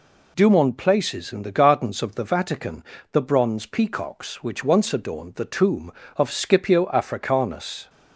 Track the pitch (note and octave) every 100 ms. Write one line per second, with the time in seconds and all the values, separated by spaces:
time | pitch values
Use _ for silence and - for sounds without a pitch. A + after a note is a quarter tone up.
0 | _ _ _ - G#3+ F#3+ C#3 A#2+ - G#3
1 | - F#2+ F2 G#2 G#2 G2+ C#3+ C#3+ A2+ G2+
2 | A2 A2 G#2+ F3 F3+ D3+ F#2+ D#2+ - -
3 | _ D3+ C3 C#3 A#2+ A2 - - A3 -
4 | D2 - - - A#2 - C3 F#3 G#3 C3
5 | - D#2 F2 - A#2 - G3 C3 E2+ -
6 | - - C#3 - - F#3 - F3 F3+ B2+
7 | - - - C3 A#2+ D2 - - - _
8 | _